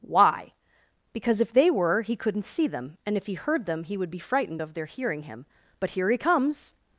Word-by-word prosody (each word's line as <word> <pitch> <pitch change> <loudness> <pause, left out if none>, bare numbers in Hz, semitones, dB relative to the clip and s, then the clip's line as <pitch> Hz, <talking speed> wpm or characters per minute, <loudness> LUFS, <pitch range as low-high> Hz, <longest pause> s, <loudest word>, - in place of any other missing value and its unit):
"Why?" - - +4 0.6
"Because 230 0 +1
if 230 0 0
they 270 +8 +8
were 180 - +3
he 230 +1 -3
couldn't 210 -1 -2
see 315 - 0
them, 140 - -9
and 210 0 -1
if 200 - -3
he 200 - -4
heard 300 - -1
them 165 -2 -3
he 200 +5 -6
would 185 -3 -4
be 180 - -8
frightened 170 -6 -1
of 155 0 -7
their 160 -2 -5
hearing 155 - -5
him. 125 -1 -14 0.3
But 190 - -2
here 185 +2 0
he 245 - +4
comes!" 300 -2 +2
205 Hz, 225 wpm, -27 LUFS, 165-250 Hz, 0.6 s, they